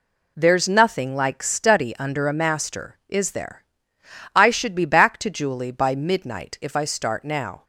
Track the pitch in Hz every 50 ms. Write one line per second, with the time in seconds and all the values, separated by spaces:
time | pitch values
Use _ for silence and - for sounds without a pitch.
0 | _ _ _ _ _ _ _ 156 156 170 180 180 - 185 190 220 226 220 - -
1 | 131 131 135 139 135 135 135 _ - - - - - 226 214 190 131 117 - -
2 | 139 135 139 143 143 147 147 156 160 160 156 151 - - - - - - _ _
3 | _ _ - 196 196 - - 104 78 - - - _ _ _ _ _ _ _ _
4 | _ - - - - - _ 185 202 233 226 - - 240 180 175 175 147 156 165
5 | 190 226 - - - 214 160 - 147 139 131 123 123 123 123 - 135 135 135 139
6 | 143 170 190 185 - 127 110 92 - _ - _ - 143 - 147 151 - - -
7 | - 117 110 - - 147 151 147 123 104 98 - _